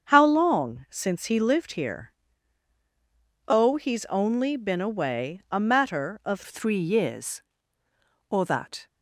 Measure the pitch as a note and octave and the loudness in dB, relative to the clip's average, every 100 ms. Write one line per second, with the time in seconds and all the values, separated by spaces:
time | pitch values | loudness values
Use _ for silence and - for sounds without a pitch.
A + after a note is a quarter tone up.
0 | - C#4+ D4+ D4+ E4+ G3+ B2 A#2+ C3+ - | 8 8 8 4 2 2 -2 -6 -14 -6
1 | G3 F3 - A3+ A3 D4+ - - C3 D#2 | -4 -4 -2 0 2 0 -2 -6 -6 -6
2 | A#2 _ _ _ _ _ _ _ _ _ | -14 _ _ _ _ _ _ _ _ _
3 | _ _ _ _ - A3 A#3 D4 C#4 A#3 | _ _ _ _ 0 4 4 2 -2 -4
4 | - G3 G#3 A#3+ C4+ D4 G3+ F3+ G3+ G#3 | -2 -2 0 0 -2 -4 -4 -4 -4 -4
5 | C#3+ A#2+ B2+ F3+ _ G3 G#3+ C4 C4 D#3 | -2 -2 -6 -10 _ -2 2 2 0 -4
6 | C#3+ G#3+ - G3 - - A3 G3+ E3 A3 | -6 -8 -6 -6 -8 -6 -2 -2 0 0
7 | D3+ A2+ - - _ _ _ _ _ _ | 0 -6 -12 -14 _ _ _ _ _ _
8 | _ _ _ G3+ F3+ C3 - - - _ | _ _ _ -2 0 -2 -4 -16 -18 _